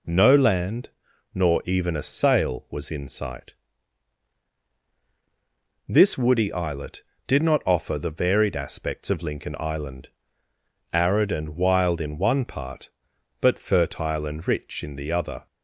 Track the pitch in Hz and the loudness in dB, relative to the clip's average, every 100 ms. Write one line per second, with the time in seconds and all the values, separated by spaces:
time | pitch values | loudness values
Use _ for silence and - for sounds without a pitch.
0 | - 85 110 143 123 92 90 113 - _ | 0 4 6 6 4 2 -2 -6 -10 _
1 | _ _ _ 92 90 85 90 92 87 78 | _ _ _ 2 4 4 2 0 0 -4
2 | - - 143 120 76 64 _ 73 71 73 | -4 0 2 2 0 -4 _ -8 -6 -8
3 | 69 - 65 62 - _ _ _ _ _ | -6 -8 -8 -8 -16 _ _ _ _ _
4 | _ _ _ _ _ _ _ _ _ _ | _ _ _ _ _ _ _ _ _ _
5 | _ _ _ _ _ _ _ _ - 113 | _ _ _ _ _ _ _ _ 2 6
6 | 196 - 123 117 101 90 82 71 69 - | 6 4 2 2 2 -2 -4 -4 -8 -12
7 | _ _ - 135 165 151 - 87 - 76 | _ _ -2 0 2 0 2 0 0 -4
8 | 80 78 90 101 107 71 69 - 73 69 | -4 -2 0 2 0 -2 -8 -6 -6 -8
9 | - 87 80 73 78 76 78 78 71 65 | -4 -2 -2 -6 -8 -6 -4 -4 -6 -10
10 | - _ _ _ _ _ _ _ _ 85 | -16 _ _ _ _ _ _ _ _ 0
11 | 87 104 101 80 78 76 92 92 90 82 | 2 2 0 -2 -4 0 2 4 2 0
12 | 76 76 101 139 123 - 65 62 - _ | -4 -2 0 0 -2 -6 -8 -10 -14 _
13 | _ _ _ _ 127 127 - 92 82 - | _ _ _ _ 0 0 0 2 2 -2
14 | 80 78 76 78 92 110 - - 78 69 | -4 -2 -4 -4 -2 -2 -4 -10 -8 -8
15 | 73 87 80 64 - _ | -2 -2 -2 -10 -14 _